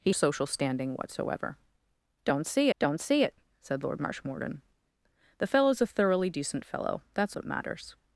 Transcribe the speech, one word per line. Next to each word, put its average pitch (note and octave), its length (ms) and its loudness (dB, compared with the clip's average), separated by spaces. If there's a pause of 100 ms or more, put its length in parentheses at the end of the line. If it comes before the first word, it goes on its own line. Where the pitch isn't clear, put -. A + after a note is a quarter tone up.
He - 120 4
social C#3+ 360 4
standing C3 500 -2
whatsoever." - 600 -6 (680)
"Don't C#3+ 200 2
see C#4+ 240 2 (100)
don't D3 200 2
see C#4+ 240 2
it," - 140 0 (240)
said C#3 240 -4
Lord B2+ 160 -4
Marshmoreton. C#3 640 -6 (760)
"The G#3 80 0
fellow's C#4 340 4
a A#3 60 4
thoroughly F#3 420 2
decent C#3+ 340 -4
fellow. - 380 -4 (120)
That's G3+ 220 -2
that - 100 -6
matters." - 540 -8 (180)